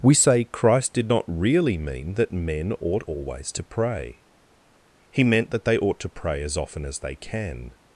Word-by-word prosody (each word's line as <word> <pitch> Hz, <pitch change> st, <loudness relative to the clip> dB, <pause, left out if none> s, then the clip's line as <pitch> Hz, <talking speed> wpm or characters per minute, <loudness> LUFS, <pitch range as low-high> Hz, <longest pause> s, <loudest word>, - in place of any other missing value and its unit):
We 130 Hz, +4 st, +9 dB
say 120 Hz, -4 st, +7 dB
Christ 125 Hz, +4 st, +3 dB
did 120 Hz, -2 st, 0 dB
not 115 Hz, -1 st, +2 dB
really 115 Hz, -, +2 dB
mean 75 Hz, +3 st, -7 dB
that 115 Hz, +1 st, +1 dB
men 80 Hz, -4 st, -3 dB
ought -, -, -2 dB
always 70 Hz, -2 st, -7 dB
to -, -, -5 dB
pray. 115 Hz, -, -4 dB, 0.9 s
He 135 Hz, -, +3 dB
meant 115 Hz, -2 st, +4 dB
that 115 Hz, -4 st, -3 dB
they 115 Hz, 0 st, +4 dB
ought 100 Hz, -, 0 dB
to -, -, -6 dB
pray 70 Hz, -, -5 dB
as 75 Hz, 0 st, -3 dB
often 75 Hz, -2 st, -6 dB
as 70 Hz, -, -6 dB
they -, -, -8 dB
can. 75 Hz, -, -8 dB
105 Hz, 190 wpm, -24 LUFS, 75-120 Hz, 0.9 s, We